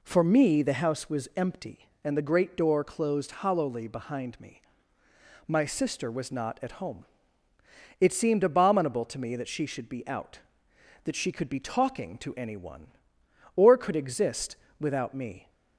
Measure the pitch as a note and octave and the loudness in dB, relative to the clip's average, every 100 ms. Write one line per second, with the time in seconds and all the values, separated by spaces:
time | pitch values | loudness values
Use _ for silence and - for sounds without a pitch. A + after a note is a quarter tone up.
0 | - F3+ E3+ A#3+ B3 D3+ C#3+ C3 D#3+ D3+ | 2 2 6 6 6 4 2 0 0 -2
1 | - D3+ B2+ - F#3 - A2+ - _ _ | -4 -6 -4 -4 -4 -4 -16 -16 _ _
2 | D3 C#3+ D3 E3+ F#3 - D#3+ D3 C#3+ - | -2 -2 2 2 2 0 2 2 -2 -4
3 | D3+ D3 C#3 - G3 F3+ C#3+ A#2+ A2+ A2+ | -2 -2 -4 -6 -2 0 -2 -4 -10 -12
4 | - C#3+ B2+ - G2 - _ _ _ _ | -10 -8 -8 -12 -20 -20 _ _ _ _
5 | _ _ - - - D#3 D3 - C4+ - | _ _ -20 -18 -4 -2 -2 -2 -4 -2
6 | A#2+ A#2+ A#2+ C3 A2+ - B2 - F#3 F2 | -6 -6 -6 -6 -6 -6 -12 -8 -10 -10
7 | - _ _ _ _ _ _ - - _ | -18 _ _ _ _ _ _ -20 -20 _
8 | F#3 - A3+ G#3+ F#3 D3 F#3 G#3 D#3 A#2+ | 2 4 2 2 2 6 6 6 2 -2
9 | A#2 C#3 A#2+ A#2+ B2 - D3 - A#2 B2 | -6 -6 -6 -6 -6 -6 -6 -8 -10 -10
10 | B2+ B2 - - _ _ _ _ - - | -6 -8 -8 -20 _ _ _ _ -20 -10
11 | - - F#3 - D3 C3+ - - C4 B3+ | -8 -4 -6 -4 -4 -4 -4 0 0 0
12 | F2+ A2 C#3+ C3 A#2 G#2 F2 C#2+ D#2 _ | -10 -10 -10 -8 -8 -8 -12 -14 -20 _
13 | _ _ _ _ - - G#3+ B3 A#3 D#3 | _ _ _ _ -8 8 8 8 4 -4
14 | C3+ B2 F3+ - - - _ _ D3+ C3+ | -4 -2 -2 -2 -10 -12 _ _ -2 -2
15 | B2 C3+ A#2+ F2+ _ _ _ | -4 -6 -10 -10 _ _ _